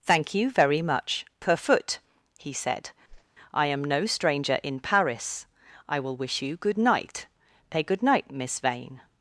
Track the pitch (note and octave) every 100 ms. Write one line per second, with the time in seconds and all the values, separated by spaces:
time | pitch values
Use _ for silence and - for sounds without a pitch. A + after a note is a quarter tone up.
0 | - E3+ D3+ G3 B3+ B3+ C#3+ D3+ E3 C3+
1 | - - - _ - E3+ - C4+ - -
2 | _ _ _ _ D3 C3+ C3 - - -
3 | _ - _ _ - - D3 C#3+ C#3+ C#3+
4 | G#3+ - E3+ C#3+ C#3 C3 C#3+ C3 - G3+
5 | D#3+ A2+ - - - _ - - - D3
6 | C3 B2+ C3 - C3+ E3 G#3 G#3 A#3+ G3
7 | - - - _ _ _ _ D#3+ D#3 F#3+
8 | C4 C4 - C#3 B2+ - B2+ B2 B2+ C3
9 | _ _